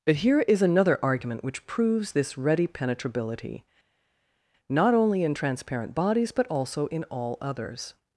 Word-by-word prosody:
But 155 -1 +4
here 260 - +4
is 205 -2 +4
another 185 0 +5
argument 125 -4 -2
which 135 0 -7
proves 225 -3 0
this 145 0 -1
ready 155 +6 +2
penetrability, 125 -6 -6 1.0
not 220 - +5
only 215 -5 +3
in 150 -3 +1
transparent 130 -5 -5
bodies 220 +7 +1
but 255 -1 +1
also 145 - -3
in 160 +1 -5
all 120 -2 -6
others. 135 -5 -8
150 Hz, 145 wpm, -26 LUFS, 130-200 Hz, 1.0 s, another